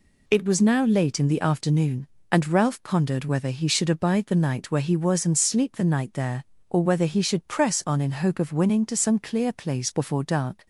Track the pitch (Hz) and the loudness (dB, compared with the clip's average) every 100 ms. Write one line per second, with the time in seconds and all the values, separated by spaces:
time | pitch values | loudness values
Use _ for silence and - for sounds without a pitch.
0 | _ _ _ 208 190 185 208 247 254 202 | _ _ _ 0 2 2 4 4 2 2
1 | 156 - 143 156 160 151 151 151 156 127 | 2 0 0 2 0 -2 0 2 0 -2
2 | 139 - - 175 151 180 240 - - 180 | -10 -20 0 0 2 2 2 -2 -2 0
3 | 139 135 143 139 131 131 160 - 165 160 | 0 -2 -2 -2 -4 -4 -2 0 0 0
4 | 175 196 208 180 156 127 - 147 143 170 | 0 0 2 0 2 -2 -2 -2 0 0
5 | 175 180 170 156 - 220 269 - 175 147 | 0 0 0 0 0 0 -2 -2 0 0
6 | 131 - 131 127 - - _ 175 175 175 | -2 -4 -4 -6 -10 -20 _ 0 2 2
7 | 170 190 180 180 - - 277 - - 143 | 2 0 0 -2 -4 0 0 0 -2 0
8 | 139 135 185 180 160 147 190 214 220 226 | 0 0 -2 0 -2 0 2 2 0 -2
9 | - 220 - 226 240 - 165 131 127 - | 0 0 -2 -2 -2 -4 -4 -4 -2 -4
10 | 143 143 139 160 127 - | -2 -4 0 -2 -2 -8